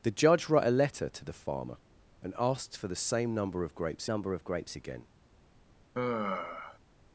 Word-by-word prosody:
The 115 - +2
judge 155 - +6
wrote 150 -1 +7
a 120 - +5
letter 140 +3 +3
to - - -13
the - - -9
farmer, 65 -3 -7 0.5
and 90 - -7
asked 125 +1 0
for 105 - -6
the 90 - -6
same 115 +3 +1
number 95 -4 -1
of 85 - -7
grapes - - -4
number 105 -4 -1
of 85 - -7
grapes - - -5
again. 60 -1 -11
110 Hz, 170 wpm, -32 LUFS, 90-125 Hz, 0.5 s, wrote